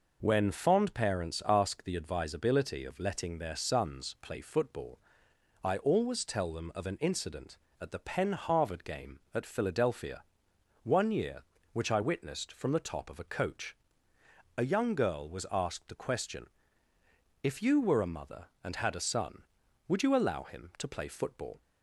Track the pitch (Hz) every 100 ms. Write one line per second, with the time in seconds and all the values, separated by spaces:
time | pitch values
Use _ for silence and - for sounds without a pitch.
0 | _ _ 98 107 101 - - 190 208 -
1 | 107 92 85 - - 104 98 - - 87
2 | 78 90 80 76 117 139 139 69 65 -
3 | 98 - 87 85 82 80 - 127 90 67
4 | - - - 82 - 151 143 80 62 -
5 | _ _ _ _ _ _ 95 98 139 196
6 | 240 240 - 113 87 80 85 98 92 98
7 | 165 190 - 67 65 - _ _ - 90
8 | - - 196 196 - 165 131 87 - 73
9 | 65 65 _ 117 - - 98 87 123 -
10 | 71 62 - _ _ _ _ _ 110 170
11 | 220 196 76 67 _ _ _ 117 113 110
12 | 113 175 - - - - 131 156 - 73
13 | - - - - 98 - - - _ _
14 | _ _ - - _ - 131 202 240 175
15 | 107 78 76 92 - 98 87 - - -
16 | - 127 - 67 58 _ _ _ _ _
17 | _ _ _ _ 139 - 233 294 226 123
18 | 90 80 71 - - _ 95 87 110 87
19 | - 120 78 - _ _ _ _ - 196
20 | 269 269 160 71 65 64 87 - 143 -
21 | 73 - - - 64 52 _ _